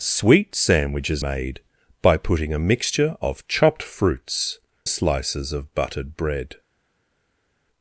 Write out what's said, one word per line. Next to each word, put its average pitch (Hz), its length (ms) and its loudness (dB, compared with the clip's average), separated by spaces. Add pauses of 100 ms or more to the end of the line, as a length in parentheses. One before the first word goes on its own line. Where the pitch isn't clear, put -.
SWEET 147 520 4
SANDWICHES 71 680 0
made 67 380 -6 (420)
by 87 140 6
putting 80 380 -2
a 76 60 -2
mixture 147 640 0
of - 280 -4
chopped - 340 2
fruits - 760 -2 (260)
slices 69 640 -2
of 71 240 -8
buttered 69 400 -4
bread. 71 400 -4 (1300)